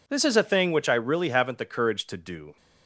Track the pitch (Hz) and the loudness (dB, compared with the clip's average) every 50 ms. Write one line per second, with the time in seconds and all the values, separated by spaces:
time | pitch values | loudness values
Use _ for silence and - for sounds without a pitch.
0 | _ _ 277 285 - 302 214 220 - - 202 190 185 175 160 151 151 - 123 120 | _ _ -4 0 0 4 4 2 2 4 2 2 2 2 0 0 2 2 0 0
1 | 113 123 151 175 180 147 120 127 127 127 123 - 113 - - - 117 113 107 95 | 0 0 -2 -2 -2 0 2 0 0 0 -4 -8 -8 -8 -4 -2 0 0 0 -2
2 | - - 101 92 80 92 87 80 76 73 73 _ _ _ _ _ _ | -6 -10 -12 -12 -10 -12 -12 -12 -12 -16 -20 _ _ _ _ _ _